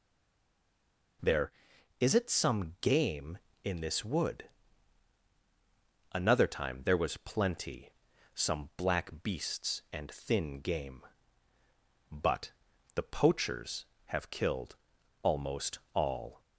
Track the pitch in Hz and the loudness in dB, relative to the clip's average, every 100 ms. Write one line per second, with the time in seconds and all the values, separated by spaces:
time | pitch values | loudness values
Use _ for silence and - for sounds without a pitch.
0 | _ _ _ _ _ _ _ _ _ _ | _ _ _ _ _ _ _ _ _ _
1 | _ _ 90 78 69 _ - - _ _ | _ _ 2 2 0 _ -20 -20 _ _
2 | 123 214 - - 147 110 82 - - 143 | 4 4 2 0 2 2 -2 -2 2 4
3 | 123 73 71 98 _ _ 107 85 80 - | 2 -2 -8 -12 _ _ -6 -2 -2 -4
4 | 107 151 117 - - _ _ _ _ _ | -2 0 0 -4 -16 _ _ _ _ _
5 | _ _ _ _ _ _ _ _ _ _ | _ _ _ _ _ _ _ _ _ _
6 | _ 92 92 120 95 - 67 64 78 90 | _ 0 4 6 4 2 -6 -2 2 4
7 | 82 - - - 95 87 - 62 - _ | 2 -4 -6 0 0 0 -8 -10 -16 _
8 | _ _ _ - - 76 73 - 92 87 | _ _ _ -4 -2 -2 -4 -2 2 2
9 | - 78 107 87 - - - - _ 80 | 0 -8 -6 -4 -6 -6 -6 -8 _ -10
10 | 73 - - 110 78 69 80 82 67 65 | -10 -14 0 0 0 -4 -4 -4 -6 -14
11 | - _ _ _ _ _ _ _ _ _ | -20 _ _ _ _ _ _ _ _ _
12 | _ 76 80 64 - _ _ _ _ - | _ 0 2 2 -4 _ _ _ _ -4
13 | - - 156 175 - 58 57 - - _ | -4 4 4 4 -2 -4 -6 -10 -12 _
14 | - 76 - - 92 67 65 - _ _ | -4 -4 -4 -2 0 0 -6 -14 _ _
15 | _ _ 92 73 69 69 - - _ - | _ _ 0 0 -2 -4 -6 -8 _ 0
16 | 73 62 57 - _ | 0 -2 -8 -14 _